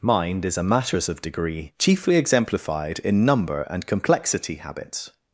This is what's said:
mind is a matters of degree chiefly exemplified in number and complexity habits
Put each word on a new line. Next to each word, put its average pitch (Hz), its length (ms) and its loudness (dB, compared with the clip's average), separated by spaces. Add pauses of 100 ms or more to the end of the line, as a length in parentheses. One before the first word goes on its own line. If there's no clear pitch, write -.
mind 92 420 2
is 90 120 -2
a 87 60 -2
matters 104 460 0
of 82 120 -6
degree 80 560 -6
chiefly 185 380 4
exemplified 95 880 0
in 101 220 4
number 82 380 2
and 90 220 -6
complexity - 720 0
habits - 560 -12 (220)